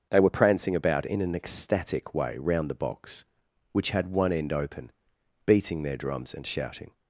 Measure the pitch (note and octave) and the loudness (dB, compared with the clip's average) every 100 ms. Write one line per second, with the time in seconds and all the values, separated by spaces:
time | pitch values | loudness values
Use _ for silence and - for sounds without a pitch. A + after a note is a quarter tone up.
0 | _ G2 F#2+ - G#2 G2 - F2 E2 C#2+ | _ 6 6 6 4 6 0 0 0 0
1 | - G2+ F2+ F2 - - - G2 E2+ - | -2 -2 -2 -2 -2 -2 0 -2 -2 -6
2 | - D#2 B1+ A#1+ D2 E2 D2+ C2 C2+ - | -4 -4 -4 -2 0 0 -2 -4 -6 -6
3 | - - - _ _ _ _ G2+ - G2+ | -14 -16 -16 _ _ _ _ -2 0 -2
4 | F2+ F#2+ F#2 E2+ D2+ D2 D2 - A#1+ _ | 0 0 2 0 -2 -2 -4 -8 -16 _
5 | _ _ _ _ - G#2+ - E2 D2 C2 | _ _ _ _ 4 4 4 -4 -4 -4
6 | C#2 C2 B1+ D2 C2+ - B1+ - - _ | -6 -6 -8 -10 -8 -6 -6 -10 -18 _